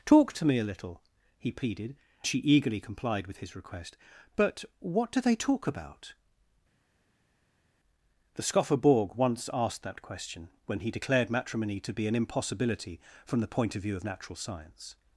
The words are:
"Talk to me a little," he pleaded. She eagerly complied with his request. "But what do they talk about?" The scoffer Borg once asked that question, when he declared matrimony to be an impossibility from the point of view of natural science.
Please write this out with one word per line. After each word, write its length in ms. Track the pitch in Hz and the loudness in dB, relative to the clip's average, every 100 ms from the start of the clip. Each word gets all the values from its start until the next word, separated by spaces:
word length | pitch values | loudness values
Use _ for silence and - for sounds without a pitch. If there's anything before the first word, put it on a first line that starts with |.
"Talk 280 | - 302 285 | 10 8 8
to 120 | - | 2
me 120 | 156 123 | 2 2
a 60 | |
little," 400 | 107 95 90 85 _ _ _ _ | 0 -4 -10 -12 _ _ _ _
he 140 | - | -6
pleaded. 440 | - 127 101 113 139 _ _ - | -4 -4 -4 -8 -12 _ _ -4
She 140 | 135 | 0
eagerly 400 | 147 147 127 104 | 6 6 6 -4
complied 460 | - 98 123 104 92 | -6 -6 -2 -2 -4
with 120 | - | -12
his 160 | 98 | -12
request. 420 | 95 - 90 87 - - - - - | -14 -12 -14 -14 -20 -20 -20 -10 0
"But 280 | 208 - - _ | 0 0 -18 _
what 320 | 180 180 240 | -2 -2 0
do 100 | 269 | 0
they 140 | 240 226 | 2 2
talk 320 | - 269 - | 2 0 -2
about?" 460 | 107 76 - - - _ _ _ _ _ _ _ _ _ _ _ _ _ _ _ _ _ _ _ _ _ | -6 -12 -16 -20 -20 _ _ _ _ _ _ _ _ _ _ _ _ _ _ _ _ _ _ _ _ _
The 80 | - | -8
scoffer 340 | - 196 - 143 | 0 0 2 4
Borg 380 | 143 123 98 | 6 6 2
once 340 | 104 127 113 - | 0 0 0 -4
asked 300 | 135 110 - | -2 -2 -4
that 200 | 98 - | -12 -12
question, 460 | - 98 - 90 82 _ - | -14 -12 -12 -12 -16 _ -6
when 140 | 104 | -4
he 100 | 110 | -4
declared 400 | 104 - 131 113 | -6 2 2 2
matrimony 500 | 120 - 113 107 101 | -2 -2 -4 -4 -4
to 120 | - | -6
be 140 | 101 107 | -4 0
an 80 | |
impossibility 840 | 120 110 - - 98 123 104 - 82 - - | 0 0 -2 -4 -2 -2 -2 -8 -14 -18 -20
from 160 | - 120 | -4 -2
the 120 | 110 | 0
point 220 | - 110 | 0 -2
of 80 | 107 | -2
view 140 | 101 95 | -6 -4
of 80 | |
natural 320 | 107 92 - 87 | -6 -8 -12 -12
science. 580 | - 87 80 - - - _ | -10 -10 -14 -18 -20 -20 _